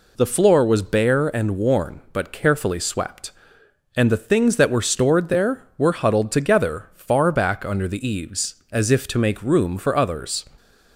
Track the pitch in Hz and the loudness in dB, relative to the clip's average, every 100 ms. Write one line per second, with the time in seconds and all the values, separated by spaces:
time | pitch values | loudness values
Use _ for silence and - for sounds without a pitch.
0 | _ - 120 - 202 160 117 107 95 107 | _ -4 -2 2 4 6 4 2 2 0
1 | 113 135 151 117 110 95 113 123 71 80 | 2 2 0 -2 -2 0 0 0 -2 -10
2 | - 98 90 - 156 147 98 87 - - | -8 -8 -8 -2 0 0 -2 -4 -4 -6
3 | - - - _ _ _ _ _ _ - | -8 -10 -20 _ _ _ _ _ _ 0
4 | 120 110 - 214 240 220 143 120 - - | 2 0 0 2 2 2 2 2 -2 0
5 | 127 165 170 175 208 262 - - 151 175 | 2 2 2 0 0 -4 -12 -2 -2 2
6 | 117 107 107 147 143 214 90 80 - _ | 0 2 0 -2 2 2 0 -6 -14 _
7 | - 123 165 147 95 98 92 98 95 104 | -2 0 2 0 -2 -4 -4 -4 -4 -4
8 | 127 98 80 98 - - _ 117 107 131 | -4 -6 -6 -8 -8 -10 _ -2 2 0
9 | - 120 110 101 127 170 90 90 143 143 | 0 -2 0 -2 0 0 0 -2 -2 0
10 | 107 80 57 - - - _ _ _ | -2 -4 -8 -10 -10 -20 _ _ _